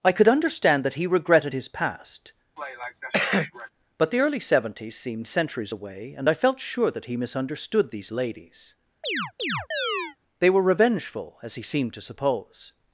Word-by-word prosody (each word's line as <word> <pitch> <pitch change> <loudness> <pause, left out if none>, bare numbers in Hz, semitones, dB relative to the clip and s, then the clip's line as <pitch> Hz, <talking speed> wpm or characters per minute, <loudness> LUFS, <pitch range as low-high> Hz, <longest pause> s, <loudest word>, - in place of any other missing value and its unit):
I 185 - +6
could 215 +4 +4
understand 290 - +4
that 135 -1 -2
he 170 +5 -3
regretted 170 -5 +3
his 130 -2 -4
past, - - -6 1.6
but 160 - +1
the 245 - +1
early 285 -4 +1
seventies 110 -1 +2
seemed 115 -2 +2
centuries 115 -7 +1
away 105 +3 -10
and 140 +2 -1
I 155 - +5
felt 260 +5 +1
sure 245 -3 0
that - - -10
he 120 0 -6
misunderstood 130 - -1
these 105 -2 -5
ladies, 125 - -6 1.6
they 180 0 +6
were 195 +1 +4
revengeful 190 - +1
as 115 -2 +2
he 120 - -7
seemed 125 0 +2
to - - -8
suppose. - - -4
150 Hz, 150 wpm, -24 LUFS, -, 1.6 s, I